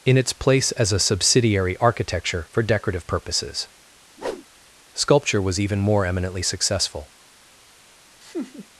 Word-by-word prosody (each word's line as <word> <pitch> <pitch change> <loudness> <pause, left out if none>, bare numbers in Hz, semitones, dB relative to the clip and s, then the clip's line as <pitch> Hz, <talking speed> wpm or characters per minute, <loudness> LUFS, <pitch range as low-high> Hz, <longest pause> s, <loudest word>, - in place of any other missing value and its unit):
In 130 0 +5
its 130 -2 +1
place 135 -1 +2
as 120 -5 0
a 100 - 0
subsidiary 95 +1 +3
architecture 120 -2 -1
for 115 - 0
decorative 105 -5 -2
purposes, - - -4 1.3
sculpture 145 -8 +2
was 95 0 -2
even 100 0 -2
more 100 -1 +1
eminently 90 0 -4
successful. 90 - -1
105 Hz, 110 wpm, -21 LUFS, 95-120 Hz, 1.3 s, In